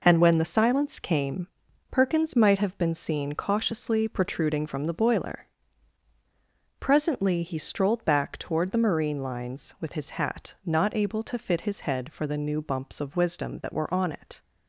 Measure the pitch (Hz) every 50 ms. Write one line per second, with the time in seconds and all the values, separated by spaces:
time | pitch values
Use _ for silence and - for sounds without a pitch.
0 | - 180 170 165 170 170 165 160 160 - - 220 220 240 254 277 294 - - -
1 | - - 170 147 139 139 139 - 175 _ _ _ _ _ _ _ _ _ - -
2 | 262 262 - 311 320 311 - 240 220 202 202 196 208 185 - _ 175 165 165 -
3 | - - 156 147 143 143 147 - - - 202 214 - - 233 - - - 226 220
4 | 220 220 _ - 180 - - - 160 156 147 147 151 151 - 135 143 160 165 -
5 | 220 240 240 185 - - - - - _ _ _ _ _ _ _ _ _ _ _
6 | _ _ _ _ _ _ _ _ _ _ _ _ _ _ _ _ - - 277 302
7 | - 339 269 - 196 196 180 170 170 - 170 156 - - - - 190 196 226 233
8 | _ - 147 147 143 - - - - - 160 160 180 185 - 226 226 214 175 160
9 | 156 151 147 143 135 131 123 123 123 123 127 139 - - - _ - 147 - 160
10 | 135 - - - 156 - - - _ - - _ _ 175 160 160 180 214 214 214
11 | 208 202 - 214 220 - - 233 - - 180 160 - 208 196 - - - 135 127
12 | 127 135 - - 156 139 147 147 147 151 147 156 156 - 135 131 131 _ - -
13 | 151 139 - 175 175 170 - - 127 123 123 127 - - - 156 156 - 180 185
14 | 185 170 - - - _ - - _ _ _ _ _